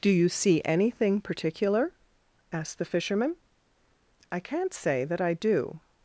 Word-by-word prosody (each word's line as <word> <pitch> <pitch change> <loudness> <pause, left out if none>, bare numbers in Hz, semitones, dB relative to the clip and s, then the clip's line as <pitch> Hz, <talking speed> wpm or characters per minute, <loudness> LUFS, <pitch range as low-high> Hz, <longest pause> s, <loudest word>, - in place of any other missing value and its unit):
"Do 205 - +4
you 175 -2 +6
see 175 -3 +4
anything 205 +4 +2
particular?" 200 - 0 0.6
asked 160 -2 -6
the 175 - -2
fisherman. 200 - 0 1.0
"I 175 - -2
can't 345 - -4
say 130 -2 0
that 175 +5 -3
I 170 -2 +1
do." 170 -3 0
185 Hz, 140 wpm, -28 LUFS, 170-215 Hz, 1.0 s, you